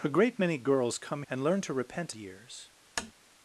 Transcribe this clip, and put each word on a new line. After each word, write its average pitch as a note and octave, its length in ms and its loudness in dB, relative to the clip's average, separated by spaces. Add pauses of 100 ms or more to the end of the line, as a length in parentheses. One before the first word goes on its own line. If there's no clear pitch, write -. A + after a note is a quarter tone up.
A D#3 60 2
great G3+ 300 4
many E3+ 180 2
girls B2+ 400 2
come - 300 -6
and C3 160 -2
learn F#3 180 2
to D#3+ 120 -4
repent C3 400 -4
years." G#2 560 -14 (760)